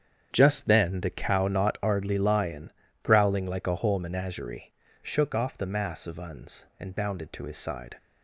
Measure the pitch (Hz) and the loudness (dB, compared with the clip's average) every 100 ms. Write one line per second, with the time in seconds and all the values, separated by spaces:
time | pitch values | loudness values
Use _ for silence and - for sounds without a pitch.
0 | _ _ _ - 143 - - 107 90 95 | _ _ _ 6 6 6 4 4 4 0
1 | 92 - - 98 98 95 104 - 107 101 | -4 -2 0 2 2 2 0 0 0 0
2 | 98 101 101 107 90 78 76 _ _ _ | 0 0 2 2 0 -6 -12 _ _ _
3 | - 110 101 98 92 92 - 87 110 98 | 4 6 6 2 -2 -2 -2 0 0 0
4 | 87 92 92 - 62 60 - _ _ _ | -2 -4 -4 -6 -8 -10 -14 _ _ _
5 | - - 147 113 127 - 95 104 98 80 | -4 0 0 0 -4 -4 -4 -2 -2 -4
6 | 87 82 87 71 58 - - _ 92 92 | -8 -8 -10 -12 -12 -14 -16 _ -8 -4
7 | 104 95 78 - 73 76 - 65 60 - | -4 -4 -8 -8 -6 -4 -4 -6 -10 -18
8 | _ _ | _ _